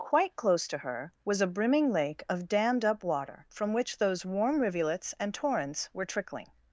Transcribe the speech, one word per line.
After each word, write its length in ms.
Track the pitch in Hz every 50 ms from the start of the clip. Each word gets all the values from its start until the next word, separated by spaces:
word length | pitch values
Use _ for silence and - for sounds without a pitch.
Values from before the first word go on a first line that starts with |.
| -
Quite 320 | - - 302 381 - _
close 320 | - - 208 175 170 - -
to 100 | - 143
her 340 | - 135 123 117 139 175 _ _ _
was 180 | 208 202 196
a 60 | 202
brimming 440 | 185 175 202 214 240 277 302 302 269
lake 320 | 208 165 143 143 151 - -
of 200 | - 185 175 180
dammed 360 | 175 208 208 214 240 254 247 220
up 220 | 214 214 214 -
water, 420 | 175 156 139 139 - - - - _
from 240 | - - 214 208 214
which 240 | 233 247 - -
those 280 | - 214 196 185 180 -
warm 360 | 185 185 196 214 254 302 302
rivulets 520 | 254 202 180 170 160 151 165 185 - - - -
and 140 | 202 202 202
torrents 560 | - - 294 254 180 143 139 147 - - - _
were 120 | 185 190
trickling. 420 | - - 214 - - 143 120 - - _ _ _ _